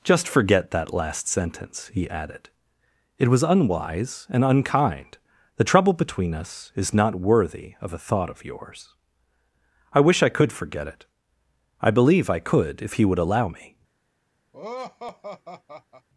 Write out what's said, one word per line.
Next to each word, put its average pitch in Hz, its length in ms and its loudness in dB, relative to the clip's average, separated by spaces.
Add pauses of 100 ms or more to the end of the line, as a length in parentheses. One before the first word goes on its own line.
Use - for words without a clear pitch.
"Just 175 240 4
forget 98 440 2
that 80 220 -4
last 80 340 -6
sentence," - 640 -6
he 90 160 -4
added. - 400 -12 (680)
"It 127 80 2
was 123 160 4
unwise 98 880 0
and 127 120 2
unkind; 131 760 0 (380)
the - 60 0
trouble 190 300 4
between 90 400 -2
us - 420 -12
is 98 180 -2
not 107 200 2
worthy 95 680 0
of - 120 -10
a 73 60 -12
thought 92 320 -2
of - 120 -18
yours. - 520 -16 (1000)
I 143 60 4
wish 165 240 4
I 135 60 2
could 143 220 2
forget 73 360 -10
it. - 180 -18 (760)
I 110 100 4
believe 127 380 4
I 87 100 -2
could 82 420 -2
if 107 120 -10
he 110 120 2
would 92 140 2
allow 101 280 0
me." - 300 -16 (2500)